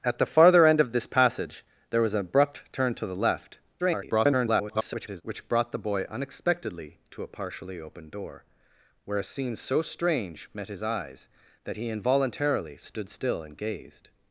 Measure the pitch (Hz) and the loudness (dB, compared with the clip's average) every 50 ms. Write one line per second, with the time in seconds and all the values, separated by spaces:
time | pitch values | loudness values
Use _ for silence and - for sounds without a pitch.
0 | - 123 - - 127 - - 156 165 180 175 175 165 156 160 151 143 120 117 120 | -2 -2 0 0 -2 2 6 8 8 10 10 8 8 8 6 6 2 2 2 -2
1 | - - - 131 127 120 - - 90 76 - - _ _ _ _ _ _ - 117 | -2 2 4 4 4 4 2 -2 -8 -8 -8 -18 _ _ _ _ _ _ 0 2
2 | 113 107 98 104 95 85 - 135 143 143 - - - _ - - 131 123 113 - | 2 2 0 -2 -2 2 4 2 2 2 0 -20 -18 _ -4 -2 -2 -2 -2 -4
3 | 113 95 92 92 110 110 90 - - - - _ _ _ _ _ 175 185 160 101 | -6 -6 -4 0 2 0 0 0 -6 -20 -20 _ _ _ _ _ -2 -2 -2 -2
4 | 98 - 110 110 113 143 139 127 123 110 113 98 101 107 - 110 - - - 113 | -2 0 2 4 4 4 4 4 2 2 2 0 0 0 -4 -4 -4 -2 -6 -8
5 | - - 101 85 - - 107 - - _ 120 120 117 - - 117 95 107 101 98 | -6 -8 -10 -8 -6 -8 -8 -8 -4 _ 0 0 2 0 -4 -6 -2 -2 0 0
6 | 92 - - 120 139 - - - _ 175 170 170 - 110 90 85 80 76 - _ | -2 -2 -4 -8 -8 -8 -10 -2 _ 0 -2 0 -4 -8 -6 -6 -10 -12 -14 _
7 | _ _ - - 95 - - - 98 92 - - - 92 92 85 78 78 _ 85 | _ _ -10 -10 -10 -10 -6 -8 -8 -8 -8 -10 -10 -10 -8 -8 -10 -10 _ -14
8 | 78 78 85 104 98 82 71 69 _ _ _ _ _ _ _ _ _ _ _ _ | -14 -10 -10 -8 -8 -8 -12 -16 _ _ _ _ _ _ _ _ _ _ _ _
9 | _ - 101 101 98 - - 143 135 127 117 - - - 131 151 160 - - - | _ -2 -2 -2 -2 -2 -4 -4 -4 -4 -4 -6 -4 0 0 0 0 -2 -6 -2
10 | 170 175 160 127 104 87 80 - - - - 104 101 - 101 87 104 110 117 101 | 0 0 0 0 -2 -6 -8 -12 -16 -12 -10 -10 -8 -8 -8 -6 -4 -2 -2 -4
11 | 78 69 67 - - _ _ _ _ _ _ _ _ - 98 104 117 117 110 107 | -4 -8 -12 -18 -20 _ _ _ _ _ _ _ _ -8 -6 -4 -4 -4 -4 -2
12 | 92 123 135 139 135 127 - - 143 147 139 107 85 78 71 - - - _ 110 | 2 2 4 4 2 0 -2 -2 0 0 0 0 -2 -6 -12 -14 -16 -10 _ -8
13 | 101 - - - - 127 110 87 80 76 76 - 104 110 104 78 65 - - - | -8 -8 -8 -4 -2 -2 -2 -2 -4 -10 -8 -6 -4 -4 -4 -6 -10 -16 -20 -20
14 | - - _ _ _ _ | -20 -20 _ _ _ _